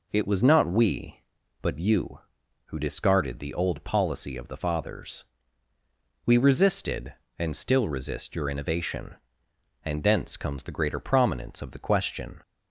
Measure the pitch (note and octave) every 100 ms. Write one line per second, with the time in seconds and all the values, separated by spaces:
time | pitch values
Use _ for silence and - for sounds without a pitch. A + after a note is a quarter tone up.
0 | _ G#2+ F#2+ G2 B2 D#3 E2 G2 A2 B1+
1 | - - _ _ _ _ F2+ D2+ F#2+ G#2
2 | A#1 - _ _ _ _ _ D#2 D2 -
3 | G2 F#2+ C#2 A#1+ C#2+ D#2 F#2 D#2+ - G#2+
4 | F2+ C#2+ - B1+ - - F2+ E2 D2 G1+
5 | - - - _ _ _ _ _ _ _
6 | _ _ - A#2+ C3+ C3 G3 - - A#1
7 | B1+ - _ - E2+ D2+ - C3 F#2+ C#2
8 | C#2+ B1 - E2 C#2+ C#2+ C#2+ E2+ - B1
9 | G1+ - _ _ _ _ _ _ - D2+
10 | G2+ G#2 - - D2+ C#2 - D#2 D2+ D2
11 | - C3 A#2+ C2 A1+ - C2+ - - G2
12 | - - A#1 - _ _ _